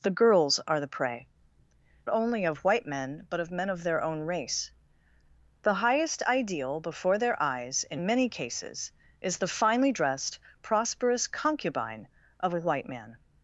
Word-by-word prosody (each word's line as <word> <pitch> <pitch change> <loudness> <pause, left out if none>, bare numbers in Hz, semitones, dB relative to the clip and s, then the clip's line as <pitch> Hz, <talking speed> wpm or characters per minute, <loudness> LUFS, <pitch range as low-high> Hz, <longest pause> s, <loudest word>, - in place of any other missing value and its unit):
The 200 - +3
girls 185 -8 +6
are 155 -1 +2
the 145 - -5
prey 130 -2 -4 0.8
only 225 -3 +1
of 155 -3 -1
white 195 +2 +3
men 140 +6 -6
but 175 -1 -2
of 170 0 -5
men 180 +2 -3
of 180 -3 -3
their 165 -3 +1
own 160 -1 -3
race. 170 0 -2 0.9
The 210 -1 +4
highest 260 +10 +2
ideal 175 - 0
before 185 +4 0
their 240 -1 +1
eyes 125 +1 0
in 175 - -5
many 245 +2 +3
cases 120 - -6 0.3
is 185 -3 -2
the 190 - -1
finely 235 +7 +4
dressed, 135 - -1 0.2
prosperous 235 +2 +1
concubine 165 - -3 0.3
of 185 -1 -1
a 170 - -1
white 160 -5 -1
man. 115 -2 -12
175 Hz, 155 wpm, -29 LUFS, 145-225 Hz, 0.9 s, girls